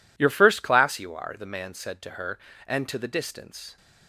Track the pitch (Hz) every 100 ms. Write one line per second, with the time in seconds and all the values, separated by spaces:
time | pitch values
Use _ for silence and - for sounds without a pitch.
0 | _ _ 143 - 208 - - 127 135 -
1 | 92 80 - 107 98 98 92 95 107 92
2 | - - 90 104 - - - 135 131 127
3 | 120 165 - - - - - - _ _